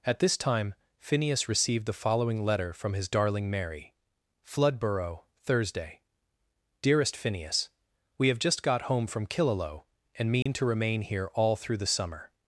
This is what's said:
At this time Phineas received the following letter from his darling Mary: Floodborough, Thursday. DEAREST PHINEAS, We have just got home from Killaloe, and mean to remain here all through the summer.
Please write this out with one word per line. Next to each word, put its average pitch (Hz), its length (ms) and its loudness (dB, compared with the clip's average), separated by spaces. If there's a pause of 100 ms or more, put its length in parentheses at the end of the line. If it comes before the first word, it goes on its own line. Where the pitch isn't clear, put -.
At 123 140 0
this 180 180 4
time 107 380 0 (240)
Phineas 147 520 0
received 113 360 0
the 110 80 -2
following 113 500 0
letter 98 300 0
from 101 200 -4
his 98 140 -2
darling 104 440 2
Mary: 82 420 -6 (520)
Floodborough, 104 760 0 (220)
Thursday. 98 580 -2 (800)
DEAREST 143 360 2
PHINEAS, 87 520 -4 (480)
We 131 120 4
have 123 100 2
just - 240 0
got 127 200 2
home 120 240 0
from 107 200 -4
Killaloe, 92 560 0 (320)
and 113 160 0
mean 127 220 0
to 131 120 -2
remain 110 360 0
here 98 340 -4
all 110 220 4
through 113 220 -4
the 101 80 -2
summer. 85 440 -4 (160)